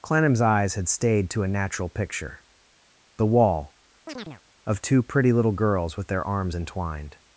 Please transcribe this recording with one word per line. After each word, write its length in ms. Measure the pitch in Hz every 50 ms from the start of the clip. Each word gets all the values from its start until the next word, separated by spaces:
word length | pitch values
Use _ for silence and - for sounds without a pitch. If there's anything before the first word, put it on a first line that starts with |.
Clennam's 400 | - - 156 156 160 151 127 113
eyes 340 | 120 110 107 104 101 98 -
had 140 | 104 92 -
stayed 400 | - - 120 117 110 104 95 87
to 140 | - 113 98
a 40 |
natural 420 | 95 98 101 98 95 - - 92 87
picture 500 | _ - 101 - - - - 67 - - _ _ _ _ _ _ _ _ _ _ _ _ _ _ _
the 80 | - 110
wall, 500 | 107 113 120 117 101 87 78 71 - _ _ _ _ _ _ _ 330 285 254 208 165 135 98 _ _ _ _ _
of 140 | 110 107 -
two 200 | - - 135 131
pretty 320 | 120 - - 143 131 123
little 200 | 117 120 113 113
girls 440 | 101 90 110 107 101 92 85 85 -
with 120 | - 95 -
their 140 | 98 95 -
arms 280 | 98 101 98 95 90
entwined. 640 | 82 85 85 76 - 92 90 82 78 76 73 71 - _ _ _ _